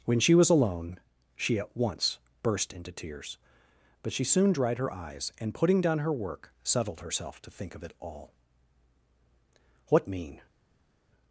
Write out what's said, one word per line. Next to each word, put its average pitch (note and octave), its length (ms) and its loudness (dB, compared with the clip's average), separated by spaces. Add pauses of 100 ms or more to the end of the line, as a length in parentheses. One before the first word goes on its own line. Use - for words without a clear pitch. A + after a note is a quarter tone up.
When A#2+ 140 2
she E3 140 6
was E3+ 160 8
alone F#2 500 2 (360)
she A2+ 240 -2
at - 180 -8
once A2+ 400 -2 (240)
burst G#2+ 320 -2
into F2 180 -12
tears; D2+ 460 -12 (640)
but A2 100 -4
she - 120 -4
soon G3 280 4
dried B2 280 0
her C3 120 -2
eyes, D#2 460 -10
and G#2+ 160 -4
putting F#3+ 260 4
down D#3+ 200 2
her D3+ 120 -2
work, G2+ 520 -6
settled G2+ 380 -2
herself E2+ 420 -8
to - 80 -16
think F2+ 240 -10
of D#2 80 -12
it D#2 160 -14
all. D2+ 340 -12 (1600)
What E3 200 4
mean? E2+ 320 -10 (920)